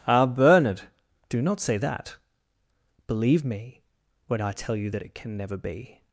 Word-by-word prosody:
"Ah, 125 +2 +6
Bernard, 130 - +5 0.5
do 120 - -2
not 200 +8 -1
say 120 - -1
that! - - -6 0.9
Believe 125 +8 +2
me, 120 +1 -8 0.5
when 120 -3 -2
I 100 -1 -3
tell 115 +3 -6
you 105 0 -5
that 105 0 -6
it - - -21
can 110 -2 -11
never 100 0 -8
be." - - -12
120 Hz, 165 wpm, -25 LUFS, 105-130 Hz, 0.9 s, Ah